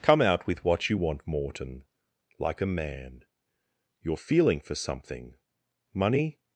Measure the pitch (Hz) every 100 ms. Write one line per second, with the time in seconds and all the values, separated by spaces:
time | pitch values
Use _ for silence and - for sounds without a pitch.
0 | - 151 110 87 - 87 87 85 - 104
1 | 82 73 - 76 71 - 65 65 _ _
2 | _ _ _ _ 76 - 95 87 76 67
3 | 65 64 _ _ _ _ _ _ _ _
4 | 82 80 - 160 151 76 - 76 - 67
5 | - 64 62 - _ _ _ _ _ 92
6 | 98 135 156 - _